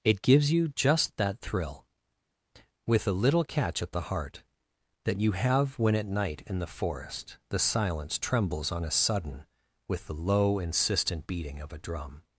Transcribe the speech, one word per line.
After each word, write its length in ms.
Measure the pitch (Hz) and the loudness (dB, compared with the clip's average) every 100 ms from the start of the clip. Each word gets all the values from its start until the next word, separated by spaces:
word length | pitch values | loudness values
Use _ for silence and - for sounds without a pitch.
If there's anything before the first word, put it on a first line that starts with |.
It 200 | 110 104 | 4 4
gives 280 | - 143 143 | 6 6 6
you 200 | 165 165 | 2 0
just 480 | - 135 160 - - | 2 2 2 0 -2
that 240 | 101 101 | -2 -2
thrill, 440 | - 98 76 - _ _ _ _ _ _ _ - _ _ - | -4 -4 -4 -8 _ _ _ _ _ _ _ -20 _ _ 2
with 200 | 113 - | 2 4
a 60 | |
little 320 | 92 120 165 | 2 4 2
catch 400 | 165 151 95 - | 2 0 -2 -2
at 80 | - | -4
the 220 | 87 - | -4 -2
heart, 320 | 87 71 - _ _ _ _ _ _ | -4 -4 -12 _ _ _ _ _ _
that 160 | - 98 | -4 0
you 120 | 107 | 0
have 440 | 92 127 135 139 127 | 0 2 2 0 2
when 200 | 110 107 | 2 2
at 100 | 107 | 0
night 380 | 98 95 78 - | -2 -2 -4 -4
in 140 | 95 | -4
the 80 | 87 | -4
forest 720 | - 92 71 65 - - - _ | -4 -4 -4 -10 -12 -14 -20 _
the 100 | 95 | -2
silence 580 | - 113 101 80 76 - | 0 0 0 -2 -4 -6
trembles 540 | - 123 95 78 73 | 0 0 0 0 -2
on 140 | 85 | -2
a 80 | 80 | -2
sudden 540 | - - 104 76 67 - _ _ _ - | 0 0 0 -4 -10 -14 _ _ _ -6
with 180 | 90 - | -6 -4
the 80 | |
low, 460 | 78 85 101 101 101 | -4 2 4 4 2
insistent 680 | 85 - - 101 - 85 - | 0 -2 0 0 -2 -4 -4
beating 320 | 87 78 71 | -6 -6 -8
of 140 | 73 | -10
a 60 | 78 | -10
drum. 440 | - 80 69 73 _ | -8 -6 -8 -14 _